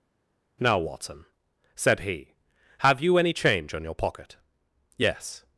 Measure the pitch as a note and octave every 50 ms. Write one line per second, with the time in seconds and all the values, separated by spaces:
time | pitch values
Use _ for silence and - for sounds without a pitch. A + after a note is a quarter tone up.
0 | _ _ _ _ _ _ _ _ _ _ _ _ A#2+ A#2+ G#2+ F#2 D#2+ D2+ C2+ -
1 | - - D2+ D2 - _ _ _ _ _ _ _ _ _ _ - - C3 A2+ F#2
2 | E2 G2 F2+ D2 C2+ _ _ _ _ _ _ _ _ _ _ _ - C3+ C#3 B2+
3 | D3+ F3+ F3+ F3 E3+ E3+ E3 - - D3 G#2+ F2 D2+ C#2+ - D#2+ D#2+ D#2+ E2 -
4 | - F2 - - - _ - _ _ _ _ _ _ _ _ _ _ _ _ -
5 | A2+ G2+ - - - - - - _ _ _